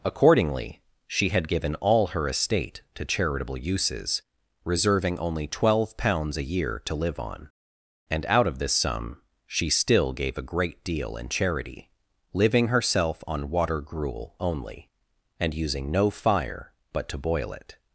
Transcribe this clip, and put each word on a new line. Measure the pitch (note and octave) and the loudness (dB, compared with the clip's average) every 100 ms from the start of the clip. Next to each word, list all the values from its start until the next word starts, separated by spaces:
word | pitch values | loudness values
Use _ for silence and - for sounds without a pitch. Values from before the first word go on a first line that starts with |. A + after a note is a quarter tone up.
Accordingly, | F#2+ - D3 D3 D#2 C2 A1 - _ _ _ | -2 6 8 8 4 0 -6 -12 _ _ _
she | - G2 | -2 2
had | F#2 D#2+ | 0 0
given | E2 D2+ | -2 0
all | D2 G2 A2+ F#2+ | 0 4 4 4
her | E2+ C#2+ | 0 -2
estate | - - G2+ B1 - _ | -2 0 -2 -2 -12 _
to | - | -12
charitable | - - E2+ C#2 B1+ C2 | -6 -2 0 -2 -4 -6
uses, | D2 F#2+ - A#1 G1+ - _ _ _ _ | -2 -2 -2 -4 -4 -6 _ _ _ _
reserving | E2+ F2 G#2+ G2 F2+ F2 | -2 2 4 4 2 -2
only | E2+ D#2+ D2 | -2 -2 -4
twelve | - A2 A2 A2 - | 2 4 4 0 -2
pounds | A2+ E2+ D2+ D2 | 0 0 -2 -4
a | |
year | C2+ F2+ C2+ A1 | -2 -2 -2 -4
to | - | -6
live | D2+ E2 D2 | -2 -2 -4
on, | A1+ G1+ - _ _ _ _ _ _ | -10 -10 -16 _ _ _ _ _ _
and | D#2 - | -4 2
out | A2+ G2+ | 2 2
of | C2+ | -2
this | C#2 | -2
sum | - D2 A1+ A1+ - _ _ | 0 0 -2 -6 -12 _ _
she | _ - E2 | _ -4 0
still | - - A2+ C#2 | 0 4 4 4
gave | C2 C#2 C2+ | -2 -4 -4
a | C2 | -4
great | E2+ F2+ - | -2 -2 -4
deal | - D#2+ A#1 A1+ | -6 -4 -4 -8
in | A#1+ | -6
charity, | - F#2+ D2+ - - - _ _ _ _ | -2 0 -2 -6 -12 -18 _ _ _ _
living | F2+ G#2 A#2+ A#2 | 2 4 4 2
herself | B2 - G2 E2 D#2+ - | 2 2 2 0 -2 -6
on | D2+ C#2+ | -4 0
water | E2+ E2 D#2 | 0 0 -2
gruel | C#2+ D#2+ C#2+ A1+ A1+ _ | -4 -4 -4 -4 -10 _
only, | F2+ D#2 A1+ - - _ _ _ _ _ | -2 -2 -6 -12 -18 _ _ _ _ _
and | E2+ | -2
using | D2+ D#2 C#2 C#2 | 0 -2 -2 0
no | E2+ G2+ | 2 2
fire | - A2+ F#2+ B1 G1+ - _ _ | 2 2 2 -2 -10 -14 _ _
but | D2+ C#2+ | -6 -4
to | C#2 | -4
boil | D#2+ E2 G#1+ | -2 0 -2
it. | G1+ - - _ | -8 -16 -20 _